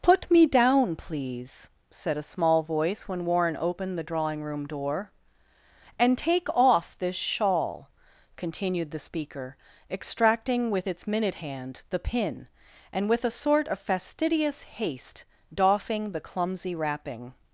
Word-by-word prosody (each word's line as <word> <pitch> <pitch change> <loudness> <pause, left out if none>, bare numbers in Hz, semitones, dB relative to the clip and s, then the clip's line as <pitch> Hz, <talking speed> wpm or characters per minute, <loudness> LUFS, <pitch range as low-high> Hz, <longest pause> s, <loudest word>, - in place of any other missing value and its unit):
"Put 360 0 +5
me 335 -1 +10
down, 255 - +5
please," 130 -5 -7 0.2
said 150 - -3
a 150 0 -7
small 160 -2 +3
voice 160 +6 -2
when 180 -2 -4
Warren 175 -1 +2
opened 180 +1 -3
the 160 0 -7
drawing 155 -2 -2
room 150 -1 -5
door, 145 +6 -4 0.9
"and 245 +1 +5
take 345 +5 +1
off 245 -8 +4
this 180 0 -2
shawl," 190 -4 0 0.5
continued 175 -1 -3
the 155 -2 -5
speaker, 140 -5 -8 0.3
extracting 230 +4 +2
with 190 -1 -1
its 180 +1 -5
minute 210 -4 -1
hand 130 -5 -9
the 180 -2 -2
pin, 240 +5 -3 0.4
and 200 +2 -1
with 235 +2 +2
a 240 - +1
sort 295 +5 +2
of 310 - -2
fastidious 295 - -1
haste - - -7 0.3
doffing 205 +2 +2
the 160 -4 -5
clumsy 180 0 -4
wrapping. 145 -6 -5
180 Hz, 140 wpm, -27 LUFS, 155-230 Hz, 0.9 s, me